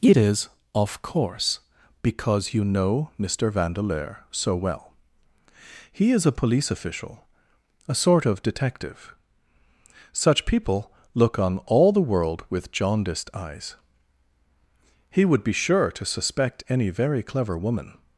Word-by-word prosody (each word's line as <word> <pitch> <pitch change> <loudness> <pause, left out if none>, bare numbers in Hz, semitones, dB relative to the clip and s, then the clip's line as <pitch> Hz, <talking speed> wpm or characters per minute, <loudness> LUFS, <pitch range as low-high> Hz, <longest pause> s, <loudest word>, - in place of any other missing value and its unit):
It 225 -4 +9
is, 105 -2 +3 0.2
of 105 -1 -1
course, - - -1 0.4
because 105 -3 -1
you 110 - +1
know 100 +9 0
Mister 105 +3 -1
Vandeleur 85 -4 -3
so 95 - -1
well. 90 -4 -5 1.0
He 225 +6 +3
is 215 -8 +3
a 150 - +3
police 130 +3 +1
official, - - -8 0.6
a - - -1
sort 175 -4 +5
of 100 -5 0
detective, 125 +3 -5 1.0
such - - +4
people 110 - -1 0.2
look 115 -1 +4
on 95 -2 0
all 185 +4 +7
the 200 -5 +2
world 85 -4 -1
with 90 -1 -5
jaundiced 100 -3 -1
eyes. - - -10 1.4
He 190 - +4
would 145 -9 +3
be 110 -4 0
sure - - +3
to - - -10
suspect 130 -1 -1
any 125 -7 +1
very 120 - -1
clever 115 -7 -3
woman." 110 +5 -5
105 Hz, 130 wpm, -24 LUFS, 95-135 Hz, 1.4 s, It